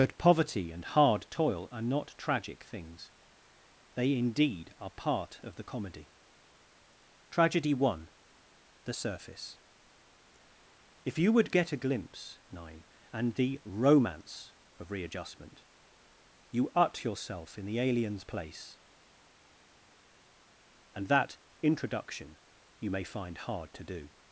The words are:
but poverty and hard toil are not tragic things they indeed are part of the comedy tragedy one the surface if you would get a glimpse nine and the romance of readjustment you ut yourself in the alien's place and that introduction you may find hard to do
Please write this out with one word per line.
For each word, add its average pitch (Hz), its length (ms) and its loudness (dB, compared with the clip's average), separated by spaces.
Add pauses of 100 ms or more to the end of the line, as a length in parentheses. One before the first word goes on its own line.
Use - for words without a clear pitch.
but - 160 0
poverty 147 540 4
and 85 120 -8
hard 123 460 4
toil 101 420 0
are 117 100 -8
not 131 360 -2
tragic - 460 -4
things 82 480 -14 (840)
they 127 200 2
indeed 120 680 2
are 98 100 -8
part 110 540 -4
of 101 140 -12
the - 60 -10
comedy 98 520 -10 (1120)
tragedy 156 460 4
one 101 340 0 (760)
the 120 100 -6
surface - 640 -8 (1500)
if 139 140 -2
you 185 120 6
would 226 200 4
get 175 200 2
a 143 60 -2
glimpse 123 640 -4 (120)
nine 80 320 -14 (280)
and 113 220 -2
the 131 320 0
romance 107 880 4 (260)
of 87 140 -8
readjustment 85 720 -8 (840)
you 120 280 0
ut - 260 4
yourself 98 560 -6
in 98 60 -8
the 110 160 -2
alien's 117 420 0
place - 560 -10 (2250)
and 98 120 -4
that 135 320 2 (220)
introduction 110 760 -2 (420)
you 107 100 -4
may 95 140 0
find 90 360 -8
hard 87 340 -6
to - 100 -14
do 80 280 -10 (200)